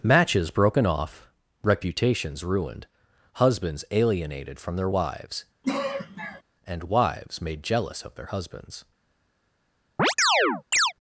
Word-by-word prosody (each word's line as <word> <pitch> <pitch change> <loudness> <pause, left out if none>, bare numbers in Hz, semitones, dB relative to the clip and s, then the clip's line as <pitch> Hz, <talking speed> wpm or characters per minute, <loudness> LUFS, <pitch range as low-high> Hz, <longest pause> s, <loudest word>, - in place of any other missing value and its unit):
Matches 100 - +5
broken 100 +4 +3
off, - - -4 0.3
reputations 90 - 0
ruined, 95 0 -4 0.5
husbands 90 - +1
alienated 90 -11 -1
from 85 - -7
their 95 0 -1
wives, 95 -2 -3 1.2
and 85 -2 -9
wives 115 +6 0
made 80 -2 -7
jealous - - -2
of - - -16
their - - -13
husbands. 95 -4 -10
95 Hz, 90 wpm, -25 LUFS, 80-105 Hz, 1.2 s, Matches